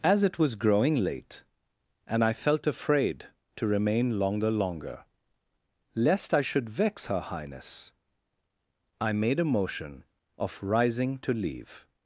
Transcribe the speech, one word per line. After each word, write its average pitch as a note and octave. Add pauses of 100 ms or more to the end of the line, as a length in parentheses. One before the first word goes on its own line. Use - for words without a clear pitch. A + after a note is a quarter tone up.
As G3
it F#3+
was C#3+
growing G#2+
late, E2 (640)
and A2+
I A2+
felt D3+
afraid C3 (280)
to A2+
remain G#2+
longer G#2
longer, F2 (880)
lest C#3+
I D3+
should C3
vex D#3+
Her F#2+
Highness, D2 (1080)
I A2
made A2+
a E3+
motion F2+ (360)
of -
rising A#2+
to C3
leave. D2+ (200)